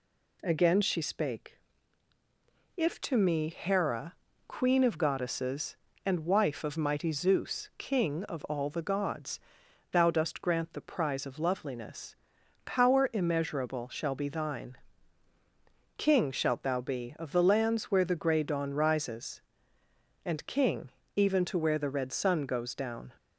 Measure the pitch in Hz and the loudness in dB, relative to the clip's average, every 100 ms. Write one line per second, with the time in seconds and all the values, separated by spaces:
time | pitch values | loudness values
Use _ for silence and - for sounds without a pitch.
0 | _ _ _ _ 185 160 170 190 202 - | _ _ _ _ -2 4 4 4 2 -4
1 | - - 147 113 - _ _ _ _ _ | -6 -4 -4 -4 -10 _ _ _ _ _
2 | _ _ _ _ _ _ _ - 330 - | _ _ _ _ _ _ _ -2 -2 -2
3 | - 247 185 165 156 - 180 190 156 117 | 0 2 4 2 0 -4 0 2 2 -2
4 | 151 - _ _ - - 254 262 254 160 | -6 -14 _ _ -14 -2 2 4 4 2
5 | 151 135 127 - 127 139 - - _ _ | 0 0 -4 -2 -4 -4 -8 -12 _ _
6 | 196 175 156 196 190 - 151 156 147 147 | -4 -2 2 2 2 0 -4 -2 -2 0
7 | 165 143 180 185 95 - - - - 269 | -2 0 2 2 0 -10 -12 -16 -4 0
8 | 170 147 202 156 - 147 143 165 160 196 | 0 -2 -6 -8 -6 -4 -2 -2 -2 -2
9 | 180 120 139 - _ _ _ _ _ 175 | -2 -4 -8 -14 _ _ _ _ _ 2
10 | 170 160 156 - 180 165 165 143 - - | 4 4 -2 -2 0 0 -2 -8 -10 -2
11 | 156 135 139 131 165 190 151 120 107 - | -2 -2 -6 -2 -2 0 -6 -8 -10 -12
12 | - _ _ _ _ _ - - 247 269 | -16 _ _ _ _ _ -6 2 4 4
13 | 269 214 170 165 160 143 127 127 123 - | 2 0 0 0 0 -2 -4 -4 -6 -4
14 | 147 135 143 160 156 131 120 131 - _ | -4 -2 -2 -2 -4 -4 -8 -14 -20 _
15 | _ _ _ _ _ _ _ _ _ - | _ _ _ _ _ _ _ _ _ -2
16 | 294 285 143 - 143 120 135 127 127 127 | 4 4 2 0 0 0 0 -2 -2 -4
17 | 120 - 156 175 175 214 226 226 - 190 | -6 -10 0 4 6 4 2 0 0 2
18 | 175 170 165 160 147 143 143 143 156 156 | 2 0 2 2 2 -2 -2 2 2 2
19 | 143 113 - - _ _ _ _ _ _ | -2 -8 -10 -16 _ _ _ _ _ _
20 | _ _ 180 156 - 277 247 120 131 _ | _ _ -6 -6 -4 2 2 0 -8 _
21 | _ - 202 190 175 175 156 151 139 139 | _ 2 2 2 0 0 2 2 0 -2
22 | 131 - 190 170 135 123 120 - 131 117 | -4 0 0 2 0 -2 -4 -6 -6 -6
23 | 127 - _ | -12 -18 _